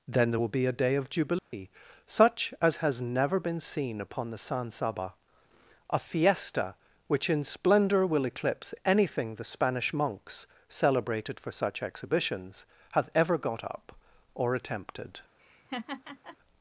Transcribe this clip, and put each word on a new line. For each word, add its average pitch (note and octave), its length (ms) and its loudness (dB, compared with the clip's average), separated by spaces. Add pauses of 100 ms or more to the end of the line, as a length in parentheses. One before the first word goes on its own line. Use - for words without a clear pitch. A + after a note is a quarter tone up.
Then A#2+ 240 4
there A#2 80 0
will A#2 120 0
be B2+ 160 0
a B2+ 80 2
day B2+ 220 0
of C3+ 140 -2
jubilee, D3 600 -4 (380)
such - 540 4
as E3 160 4
has C3+ 240 0
never C3 380 0
been E3+ 220 -4
seen A#2 400 -4
upon A#2 300 -6
the A2 80 -8
San B2 320 -4
Saba; G2 420 -4 (760)
a C#3+ 100 0
fiesta, D#3+ 760 2 (340)
which C#3 200 0
in D3+ 140 2
splendour F#3+ 640 4
will D3+ 180 2
eclipse - 480 -2 (120)
anything E3 500 2
the A2+ 100 -10
Spanish B2+ 480 0
monks, C#3 540 -4 (220)
celebrated A#2+ 720 0
for - 100 -8
such - 320 -4
exhibitions, G2 840 -4 (260)
have C#3+ 220 0
ever E3 240 4
got A#2+ 280 -4
up, - 280 -10 (420)
or B2 200 0
attempted. - 640 -8 (1400)